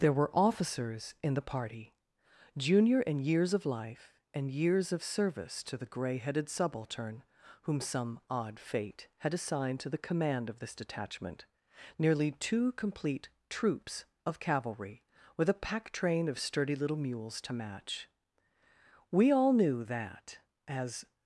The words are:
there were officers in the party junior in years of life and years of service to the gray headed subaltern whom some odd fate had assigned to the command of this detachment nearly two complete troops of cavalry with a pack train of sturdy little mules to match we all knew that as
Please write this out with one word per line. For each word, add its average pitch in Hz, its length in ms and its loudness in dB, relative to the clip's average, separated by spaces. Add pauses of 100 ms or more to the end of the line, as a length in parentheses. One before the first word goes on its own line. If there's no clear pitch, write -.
there 143 180 6
were 147 160 2
officers 151 840 2
in 139 140 2
the 139 80 0
party 113 500 -6 (640)
junior 208 440 6
in 147 180 0
years 165 340 4
of 196 140 0
life 117 520 -6 (140)
and 139 160 -2
years 170 420 2
of 170 120 -2
service 180 580 -2
to - 160 -8
the 120 80 -6
gray 127 320 -2
headed 143 320 -2
subaltern 117 720 -4 (420)
whom 147 160 0
some 120 480 -4
odd 113 320 -4
fate - 580 -6
had 156 180 -2
assigned 135 460 -2
to 135 100 -6
the 151 80 -4
command 143 500 0
of 113 80 -10
this - 160 -12
detachment - 720 -10 (540)
nearly 151 320 2
two 240 400 0
complete 170 580 -4 (180)
troops - 580 -2 (200)
of 165 140 -4
cavalry 117 640 -2 (340)
with 165 120 4
a 196 120 0
pack - 300 -6
train 170 360 0
of 139 120 -4
sturdy 143 360 0
little 147 220 -2
mules 120 440 -4
to - 120 -8
match 107 560 -8 (1000)
we 220 200 8
all 269 220 6
knew 151 300 4
that - 560 -8 (280)
as 127 380 -6 (200)